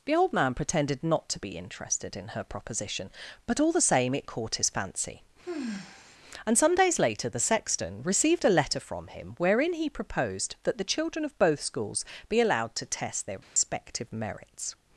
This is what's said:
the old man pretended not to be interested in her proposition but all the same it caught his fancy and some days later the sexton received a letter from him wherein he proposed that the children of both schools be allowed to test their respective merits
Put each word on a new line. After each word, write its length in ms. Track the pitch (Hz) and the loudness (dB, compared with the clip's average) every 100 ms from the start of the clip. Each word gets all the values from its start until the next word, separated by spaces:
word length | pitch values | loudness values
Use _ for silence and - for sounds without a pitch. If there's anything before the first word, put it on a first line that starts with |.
the 100 | - | 2
old 180 | 320 370 | 4 4
man 220 | 196 135 | 4 2
pretended 480 | 123 147 165 143 139 | 0 0 2 2 0
not 260 | 165 160 - | 2 2 0
to 100 | - | -6
be 180 | 101 85 | -6 -8
interested 580 | 87 - - - 92 | -10 -12 -6 -4 -4
in 140 | 101 92 | -10 -8
her 140 | 110 | -8
proposition 680 | - 101 - 113 101 - 98 - - - | -6 -10 -6 -6 -6 -6 -8 -12 -16 -12
but 140 | - 240 | -4 2
all 120 | 311 | 4
the 100 | 339 | 4
same 340 | - 143 123 | 4 4 4
it 100 | 139 | 0
caught 300 | - - 110 | -4 -6 -4
his 160 | - - | -2 0
fancy 500 | - 98 - - - _ _ - 320 240 196 170 - - - - - - | -2 -4 -4 -6 -8 _ _ -10 -6 -6 -8 -12 -20 -20 -20 -16 -8 0
and 100 | 233 | 4
some 180 | 269 | 4
days 240 | 359 370 - | 6 4 4
later 300 | 135 107 123 | 2 0 -4
the 120 | 120 | -2
sexton 600 | - 220 - - 85 101 | 0 0 0 -4 -4 -4
received 420 | 143 202 302 339 | 0 2 4 4
a 120 | 262 165 | 6 4
letter 240 | 139 - | 4 -4
from 280 | - 87 80 | -6 -10 -10
him 260 | 85 85 110 | -12 -12 0
wherein 380 | 175 220 330 | 2 4 2
he 160 | 330 320 | 0 -4
proposed 680 | - 220 - 120 95 - - | -4 -4 -2 -2 -2 -6 -4
that 160 | - - | -4 -2
the 60 | |
children 400 | 190 - 320 320 | -2 0 0 -2
of 140 | 302 _ | -6 _
both 220 | 180 147 | 4 4
schools 440 | - - 107 107 - - - | -2 -4 -4 -4 -8 -14 0
be 120 | 226 | 2
allowed 340 | 226 120 117 - | 4 2 0 -6
to 100 | - | -6
test 420 | - 117 - - | -6 -4 -6 -8
their 120 | 95 | -10
respective 760 | - - - - - - 113 | -2 -2 0 -4 -6 -10 -6
merits 640 | 110 107 - - - - - _ | -4 -6 -6 -14 -12 -12 -12 _